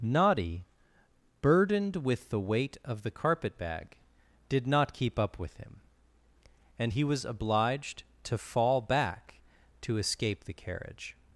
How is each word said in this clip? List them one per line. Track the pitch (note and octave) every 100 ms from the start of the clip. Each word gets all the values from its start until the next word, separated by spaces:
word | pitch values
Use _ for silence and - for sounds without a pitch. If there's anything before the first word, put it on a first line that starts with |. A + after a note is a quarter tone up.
Noddy, | A2+ C#3+ G3 D#3 E2+ E2+ - _ _ _ _ _ _ _
burdened | C#3 F3 G3 G#3 G3+ F3+
with | C3 B2 -
the | G#2+
weight | F#2+ A2 C3+ -
of | - G#2+
the | A2
carpet | - D#3 E3 G#2 -
bag, | E2+ D#2+ E2 - _ _ _ _ _
did | C3+ B2
not | C#3+ C#3
keep | - A#2+ -
up | G#2 -
with | - -
him, | - G2+ _ _ _ _ _ _ - _ _ -
and | A#2
he | A2
was | D3 C#3
obliged | A#2+ A2 G#2+ G#2+ A2+ C#3 - - - _
to | - A2
fall | - B2 A#2 C3
back | A2 C3+ A2 A2 - - - _ _ _
to | - A2
escape | G2 - A2 G2+
the | -
carriage. | - - F2 - - - - _